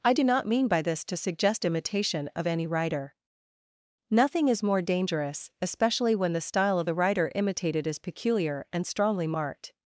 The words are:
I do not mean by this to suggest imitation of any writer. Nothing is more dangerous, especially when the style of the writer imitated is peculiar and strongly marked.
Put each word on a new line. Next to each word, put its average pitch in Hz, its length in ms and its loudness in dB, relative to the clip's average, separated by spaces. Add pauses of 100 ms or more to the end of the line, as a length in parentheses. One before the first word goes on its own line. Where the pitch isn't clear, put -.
I 247 100 6
do 269 120 4
not 254 220 2
mean 247 200 2
by 180 140 2
this 160 260 -2
to 175 120 -6
suggest 196 480 0
imitation 165 680 -2
of 170 140 -4
any 165 220 -2
writer. 160 460 -4 (960)
Nothing 285 360 4
is 233 160 2
more 196 180 2
dangerous, 170 720 -2 (100)
especially 226 540 0
when 185 180 0
the 165 80 0
style 190 380 0
of 160 80 -2
the 165 100 -2
writer 180 400 0
imitated 170 540 -2
is 156 100 -4
peculiar 170 760 -2
and 175 120 -2
strongly 202 400 0
marked. 156 460 -4 (180)